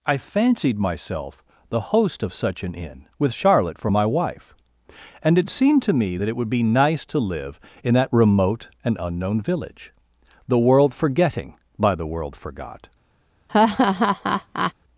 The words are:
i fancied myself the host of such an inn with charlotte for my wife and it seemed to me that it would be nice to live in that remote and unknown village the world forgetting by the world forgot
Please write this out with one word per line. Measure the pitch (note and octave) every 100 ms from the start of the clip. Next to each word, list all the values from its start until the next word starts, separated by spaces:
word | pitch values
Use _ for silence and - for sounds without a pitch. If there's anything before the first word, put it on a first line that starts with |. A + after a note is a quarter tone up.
i | - C#3+
fancied | - G3+ B3 A#3+ C#3+ G#2
myself | F#2+ E2 - E2 C#2+ - _ _ _
the | A2+ -
host | A3+ G#3 -
of | F#2+
such | - - -
an | F#2
inn | E2+ D#2+ C2+ - _
with | C3
charlotte | - G3 E3+ F2 -
for | -
my | G2+
wife | G#2+ A#2+ D#3 - _ _ _ _ _ - - -
and | D#3 E3+
it | F3+
seemed | - C4+ D4+
to | A#3
me | D3 G2+ F2+
that | G#2
it |
would | A2+ A#2
be | B2
nice | A2+ A#2+ C#3+ D#3+
to | - D3+
live | G#2 E2 C#2 - - -
in | A#2+
that | B2 C3
remote | A#2 A2 G2+ F#2+ A2+ - _
and | A#2+ A2
unknown | F2 E2+ F#2 A2
village | G#2 F3 E2+ - - _ _ _ _ _ -
the | B2
world | B2 C3+ C#3+
forgetting | - D#3 C3 F3 A2+ C2 - _ -
by | G#2
the | F2
world | D#2 E2 D2
forgot | - D#2 C#2+ B1 A#1+ - _ _ _ _ _ _ G#3+ A3 G3+ G#3 F#3 G#3 F#3+ G3 G3 _ - F3+ _ _